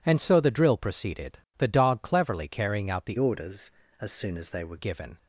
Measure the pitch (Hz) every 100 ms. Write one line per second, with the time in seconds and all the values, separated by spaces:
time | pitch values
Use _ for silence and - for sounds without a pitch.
0 | - 160 - 180 147 113 156 113 107 -
1 | 101 80 - - _ _ 123 135 131 123
2 | - 180 160 113 76 - 101 104 98 92
3 | - 101 131 - 87 95 - _ _ _
4 | 104 - 101 85 82 90 82 82 104 85
5 | 67 -